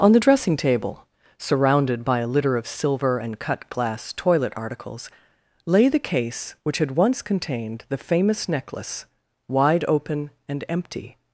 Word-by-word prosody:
On 200 +2 +9
the 235 - +9
dressing 260 - +4
table, 125 -6 -1 0.3
surrounded 135 -3 +2
by 125 -1 +1
a 115 - -3
litter 135 0 +2
of 115 - -5
silver 135 -3 -1
and 115 -2 -7
cut - - -5
glass 115 -2 -4
toilet 165 -8 +2
articles, 110 0 -9 0.6
lay 205 +10 +6
the 305 - +2
case 120 - -3
which 150 -1 -1
had 155 -4 0
once 200 - +3
contained 125 - -4
the 135 - -2
famous 185 - +1
necklace, 150 -7 -5 0.4
wide 145 +6 +3
open 150 -1 -1 0.2
and 140 0 -5
empty. 175 +1 -6
145 Hz, 155 wpm, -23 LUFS, 125-175 Hz, 0.6 s, On